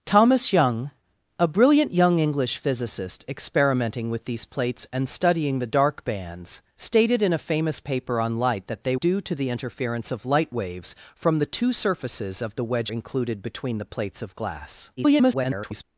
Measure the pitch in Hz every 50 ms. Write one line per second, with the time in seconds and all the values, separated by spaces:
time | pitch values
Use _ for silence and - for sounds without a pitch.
0 | _ - 196 208 226 240 262 247 - - - 175 143 127 117 113 131 143 _ _
1 | _ _ _ _ _ _ _ - 175 160 147 185 240 277 302 294 302 - 185 175
2 | 175 180 175 165 156 151 143 143 131 120 - - - 147 131 117 123 107 - -
3 | 95 92 - - - - 139 - - - _ 156 143 139 131 127 120 113 - 127
4 | 113 117 117 117 _ - 120 113 - _ - 143 123 123 123 - - - - 131
5 | 135 127 - - 185 175 175 165 151 143 135 131 123 113 123 139 139 147 - -
6 | _ 127 110 98 90 85 87 90 87 - - - _ _ _ - - - - 220
7 | 226 220 247 220 208 180 170 151 - - 160 156 156 160 147 - _ - 135 127
8 | _ - 123 113 113 117 113 113 123 127 113 98 92 - 117 - _ 131 131 131
9 | - 175 185 202 - - 165 135 139 127 123 120 - 120 - - 131 117 117 117
10 | 110 - 131 110 - 127 139 156 165 - 120 117 98 90 90 90 87 - - -
11 | - - _ _ - 165 160 156 147 - - - 240 247 240 - - 208 180 -
12 | - 123 - - 107 95 95 - 120 107 - - 120 113 123 120 113 113 117 117
13 | - - - 135 123 113 113 101 92 117 - - - 127 117 104 98 _ - -
14 | 107 98 _ - 117 98 _ - 113 98 82 73 71 - - - - - _ -
15 | 127 294 285 294 254 254 240 135 127 131 95 98 104 - - - - _ _